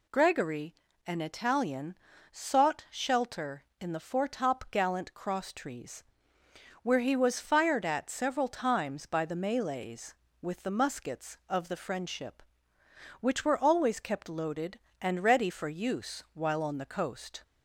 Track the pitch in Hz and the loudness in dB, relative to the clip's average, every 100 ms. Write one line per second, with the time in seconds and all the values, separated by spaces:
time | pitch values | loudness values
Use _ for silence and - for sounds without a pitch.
0 | _ 262 330 320 170 151 156 _ _ _ | _ 4 6 6 0 -2 -6 _ _ _
1 | - 170 156 - 240 277 202 135 151 185 | -6 -4 -4 -2 0 2 0 -4 -8 -12
2 | _ - - - - 262 294 - - - | _ -20 -20 -14 2 6 6 2 -12 -8
3 | - 247 240 - 147 139 _ _ 180 160 | 0 2 0 -4 -8 -8 _ _ -6 -6
4 | - 262 277 - 254 254 - 208 185 185 | -2 -2 -2 0 0 0 -2 0 0 0
5 | 175 - - 190 - - 147 120 - - | -6 -10 -4 -4 -6 -12 -12 -12 -14 -18
6 | _ _ _ _ _ - - - 226 254 | _ _ _ _ _ -20 -20 -8 2 4
7 | 247 262 254 - - 302 330 269 180 147 | 4 4 4 2 2 4 4 2 2 -2
8 | - - 254 262 262 - 254 233 143 143 | -4 -2 -2 0 -2 0 0 2 0 -6
9 | - 160 160 175 196 247 180 135 110 117 | -2 -2 0 -2 0 0 0 -4 -8 -12
10 | - - _ _ 175 180 190 208 277 - | -14 -18 _ _ -6 -4 -4 0 0 0
11 | - 123 - - _ 185 175 180 - 185 | -8 -8 -12 -20 _ -2 -2 -8 -4 -4
12 | 175 - 123 - - _ _ _ _ - | -4 -8 -10 -12 -20 _ _ _ _ -20
13 | - - 240 262 302 277 285 339 269 214 | -20 -2 -2 0 0 4 6 6 4 0
14 | - 208 - 160 160 151 165 - _ _ | -4 -6 -4 -4 -4 -4 -6 -8 _ _
15 | 185 185 202 254 190 - 156 160 240 160 | -2 2 6 6 4 -2 -6 -2 -2 -2
16 | - - - 156 156 156 151 143 139 - | -6 -14 -16 -4 -2 0 -2 -4 -6 -2
17 | 156 - - - _ _ | -4 -4 -14 -18 _ _